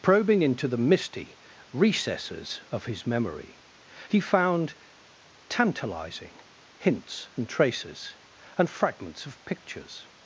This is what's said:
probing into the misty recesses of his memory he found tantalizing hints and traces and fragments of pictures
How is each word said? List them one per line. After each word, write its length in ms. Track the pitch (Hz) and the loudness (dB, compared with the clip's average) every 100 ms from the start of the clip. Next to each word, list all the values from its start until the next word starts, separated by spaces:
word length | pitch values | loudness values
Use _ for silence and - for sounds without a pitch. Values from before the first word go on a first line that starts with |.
probing 400 | - 202 214 208 | 6 6 6 4
into 260 | 151 123 139 | 4 2 0
the 120 | 120 | 2
misty 580 | 123 180 - - - - - - - | 4 4 2 -10 -12 -18 -20 -20 -10
recesses 880 | 123 214 - - 85 - 82 - - - | 2 2 2 -2 -6 -6 -12 -10 -12 -8
of 160 | 117 - | -8 -6
his 180 | 101 | -6
memory 560 | 120 120 107 76 71 - - - - - - | -2 -2 -2 -6 -12 -20 -20 -20 -20 -20 0
he 100 | 208 | 0
found 540 | - 190 180 175 160 - - - - - - - - | 4 4 4 2 -2 -6 -20 -20 -20 -20 -20 -20 -8
tantalizing 960 | - 208 - 113 85 82 - - - - - - | 0 0 0 -6 -6 -8 -12 -16 -20 -20 -20 -20
hints 540 | - 185 104 - - - | -2 0 0 -6 -14 -10
and 120 | - 117 | -8 -6
traces 720 | - 139 - - - - - - - - - | 2 2 0 -10 -12 -14 -16 -20 -20 -8 0
and 120 | 175 | 0
fragments 580 | - 175 - 90 - 143 | 2 -2 -2 -12 -12 -14
of 160 | - | -14
pictures 640 | - - - - - - - - | -8 -8 -8 -14 -14 -18 -18 -20